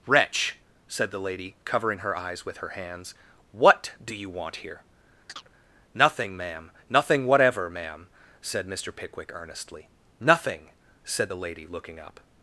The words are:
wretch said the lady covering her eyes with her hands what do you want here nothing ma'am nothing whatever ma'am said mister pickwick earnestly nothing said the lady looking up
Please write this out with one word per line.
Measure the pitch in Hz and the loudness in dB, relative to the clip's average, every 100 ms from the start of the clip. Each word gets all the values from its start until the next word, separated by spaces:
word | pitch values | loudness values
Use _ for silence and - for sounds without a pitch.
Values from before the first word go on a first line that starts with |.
| - | 8
wretch | 139 104 - - - _ _ _ | 6 6 0 -4 -8 _ _ _
said | - 107 | -4 -4
the | 101 | -4
lady | 95 92 92 _ | -6 -6 -10 _
covering | - 120 110 98 | -2 0 0 -2
her | 101 | -4
eyes | 87 90 90 | -4 -4 -6
with | - - | -10 -10
her | 87 | -10
hands | - 87 87 92 - - _ _ | -10 -10 -12 -14 -20 -20 _ _
what | 104 160 - - - | 6 6 6 0 -14
do | 117 | -12
you | 104 98 | -10 -8
want | 87 82 - | -6 -8 -8
here | 82 82 _ _ _ _ - - - _ _ _ _ | -12 -14 _ _ _ _ -18 -18 -18 _ _ _ _
nothing | 107 151 - 104 92 | 4 4 4 -8 -6
ma'am | 90 80 82 - _ | -8 -8 -14 -20 _
nothing | 127 - 147 127 | 2 4 2 6
whatever | 139 131 107 87 | 8 8 4 -6
ma'am | 87 82 78 87 _ - _ | -6 -8 -12 -18 _ -20 _
said | - 110 92 | -6 -6 -6
mister | 95 - | -8 -8
pickwick | - 87 - 80 | -12 -12 -12 -12
earnestly | 87 82 - - 80 - _ _ _ | -8 -8 -8 -14 -16 -18 _ _ _
nothing | 123 - - 80 80 _ _ _ | 4 4 2 -8 -12 _ _ _
said | - - 104 | -8 -4 -4
the | 92 | -4
lady | 87 82 | -6 -10
looking | 78 85 - 80 | -10 -12 -12 -16
up | 76 - _ _ | -18 -20 _ _